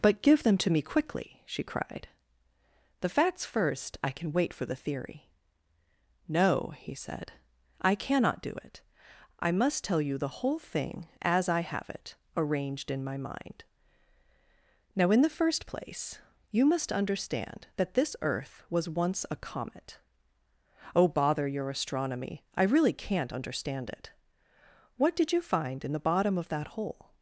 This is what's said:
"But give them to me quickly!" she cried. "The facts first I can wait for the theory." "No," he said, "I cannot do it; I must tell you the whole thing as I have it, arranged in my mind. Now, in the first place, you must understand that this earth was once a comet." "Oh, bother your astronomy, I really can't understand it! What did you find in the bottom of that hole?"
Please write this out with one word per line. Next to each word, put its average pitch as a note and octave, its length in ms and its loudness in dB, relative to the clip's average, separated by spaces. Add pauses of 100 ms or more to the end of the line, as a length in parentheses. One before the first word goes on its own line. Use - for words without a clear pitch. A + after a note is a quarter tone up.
"But G#3 200 6
give D4 220 6
them G#3 160 6
to - 100 2
me D#3+ 120 4
quickly!" - 640 -4
she - 180 -6
cried. - 440 -6 (920)
"The F3+ 80 0
facts F4 360 2
first - 580 -2
I C3+ 80 -2
can D#3 200 -6
wait F3 220 0
for - 120 -6
the - 100 -4
theory." - 560 -8 (960)
"No," E3 500 2
he - 160 -12
said, - 400 -12 (480)
"I F#3+ 140 2
cannot B3+ 460 2
do - 100 -8 (120)
it; - 180 -20 (580)
I E3+ 120 0
must A#3 320 2
tell E3 180 0
you C#3 160 -2
the C#3 240 -4
whole C#4+ 180 0
thing - 480 -6 (140)
as F3+ 280 2
I E3+ 120 0
have - 280 -8
it, - 260 -12 (200)
arranged C#3+ 560 -2
in C3+ 120 -2
my C3+ 140 -6
mind. - 460 -10 (1300)
Now, F#3 160 4
in A#3 100 8
the D#4 80 6
first - 380 0
place, - 520 -10 (300)
you A#3+ 160 4
must D#4+ 260 4
understand G3 840 -2
that F#3 180 -2
this C#4 280 2
earth C3+ 480 -4
was E3+ 200 -2
once E3+ 400 -2
a D3+ 60 -4
comet." - 640 -10 (960)
"Oh, F3+ 140 8
bother D3 400 2
your C#3 220 -4
astronomy, C3 720 -6 (120)
I F#3 80 4
really B3 300 4
can't C#3 400 -2
understand C3 560 -6
it! - 220 -14 (840)
What D#4 200 2
did D#4 160 2
you E4+ 100 2
find C#3 420 -2
in C3+ 80 -4
the D3+ 140 -4
bottom F#3+ 320 2
of E3 120 -4
that D3+ 180 -4
hole?" - 540 -10